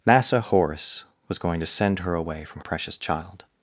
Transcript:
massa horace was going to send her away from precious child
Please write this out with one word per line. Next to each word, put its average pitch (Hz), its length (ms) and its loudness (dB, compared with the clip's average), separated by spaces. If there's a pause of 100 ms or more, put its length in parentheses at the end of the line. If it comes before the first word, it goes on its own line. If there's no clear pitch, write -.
massa 123 380 6
horace 80 640 0 (240)
was 92 100 -4
going 85 220 -2
to 80 80 -4
send 101 320 0
her 90 160 -4
away 80 280 -4
from 76 180 -16
precious - 380 -8
child 90 480 -6 (180)